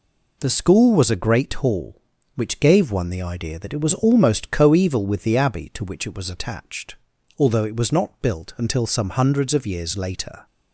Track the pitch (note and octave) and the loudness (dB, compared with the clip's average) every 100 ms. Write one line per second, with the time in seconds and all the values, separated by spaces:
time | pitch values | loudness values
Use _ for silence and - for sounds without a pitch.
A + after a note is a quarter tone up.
0 | _ _ _ _ C#3 - - G3+ B3 G3+ | _ _ _ _ -6 -2 4 6 6 4
1 | A#2 G2+ A2 A#2 C#3 - C3 F#2+ A#1 - | 2 0 2 2 0 -2 -2 -2 -6 -16
2 | _ _ _ - A2+ - C#3+ G3 D3+ G2 | _ _ _ -8 -6 2 4 4 4 -2
3 | F2 F2+ F2+ F2 D#2+ D#2+ - D3 D3+ - | -4 -6 -8 -8 -8 -10 -8 -4 -4 0
4 | A3 A#3+ C3+ A2 - - D3+ E3 F#3+ C3 | 4 6 4 2 -4 4 6 6 4 0
5 | G2 G2+ A2+ A#2 C#3 F2+ D2+ - F#2+ F2 | -2 -2 0 0 0 -4 -12 -10 -10 -8
6 | - F#2+ F#2 F2 - G2 _ - - - | -10 -8 -10 -10 -10 -10 _ -14 -14 -20
7 | _ _ _ - C#3 A2 A2 A2+ A#2+ D#3 | _ _ _ 0 0 2 -2 -4 0 0
8 | G3+ _ B2+ E2 D#2+ - A#2 C3 A2+ - | -2 _ -4 -4 -10 -6 -4 -2 -2 -4
9 | G2 C3 C3 C#3+ C3 D3 A2 F2 E2+ G#2 | -4 0 0 0 0 -2 -4 -8 -6 -6
10 | F#2+ F#2 - - _ _ _ | -6 -8 -12 -14 _ _ _